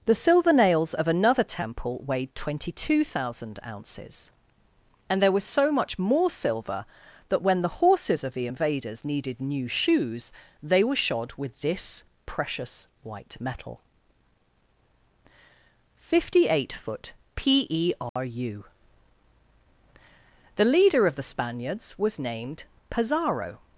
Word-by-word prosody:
The 225 Hz, -, +5 dB
silver 340 Hz, +6 st, +5 dB
nails 180 Hz, -, +4 dB
of 160 Hz, -, -2 dB
another 225 Hz, +10 st, +4 dB
temple 120 Hz, -, -6 dB
weighed 130 Hz, -1 st, -4 dB
twenty 150 Hz, +3 st, -5 dB
two 305 Hz, -, +2 dB
thousand 120 Hz, -, -5 dB
ounces, 105 Hz, -3 st, -4 dB, 0.8 s
and 190 Hz, +1 st, 0 dB
there 195 Hz, -1 st, +6 dB
was 195 Hz, +1 st, +1 dB
so 285 Hz, +7 st, +3 dB
much 255 Hz, -8 st, -1 dB
more 285 Hz, -, +2 dB
silver 110 Hz, -, -1 dB, 0.4 s
that -, -, 0 dB
when 190 Hz, -2 st, +2 dB
the 175 Hz, -1 st, -4 dB
horses 350 Hz, -, +4 dB
of 130 Hz, -1 st, -6 dB
the 125 Hz, -1 st, -4 dB
invaders 130 Hz, -3 st, -4 dB
needed 140 Hz, -4 st, -5 dB
new 135 Hz, -2 st, -4 dB
shoes 120 Hz, -, +1 dB, 0.3 s
they 185 Hz, +6 st, +4 dB
were 275 Hz, +3 st, -1 dB
shod 115 Hz, -, 0 dB
with 140 Hz, -3 st, -9 dB
this 165 Hz, +6 st, +5 dB, 0.2 s
precious -, -, -2 dB, 0.2 s
white -, -, -10 dB
metal. -, -, -9 dB, 2.2 s
Fifty 340 Hz, +2 st, -1 dB
eight 350 Hz, -1 st, +3 dB
foot -, -, -9 dB, 0.2 s
PERU. 125 Hz, -, -1 dB, 1.9 s
The 210 Hz, -, +3 dB
leader 345 Hz, -, +5 dB
of 150 Hz, -5 st, -1 dB
the 140 Hz, -, -6 dB
Spaniards 120 Hz, -, +1 dB
was 210 Hz, -6 st, +1 dB
named 120 Hz, +4 st, -7 dB, 0.2 s
Pizarro. 300 Hz, +7 st, -1 dB
160 Hz, 120 wpm, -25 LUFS, -, 2.2 s, there